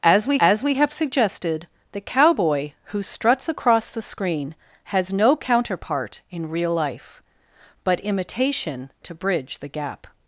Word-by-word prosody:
As 200 +6 +6
we 280 +1 +2
as 210 -5 +5
we 285 0 +1
have 290 +1 +3
suggested, 215 - 0 0.3
the 200 - -6
cowboy 170 - +3 0.2
who 205 -1 -3
struts 245 - +1
across 235 -8 +2
the 225 - -6
screen 165 -8 -4 0.3
has 190 -1 -1
no 215 +8 +5
counterpart 195 - -2
in 165 -3 -7
real 170 +1 -1
life, 150 -5 -4 0.6
but 180 -1 +2
imitation 190 - -2
to 170 - -12
bridge 165 -7 -3
the 145 - -9
gap. 145 0 -7
190 Hz, 145 wpm, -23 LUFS, 160-245 Hz, 0.6 s, As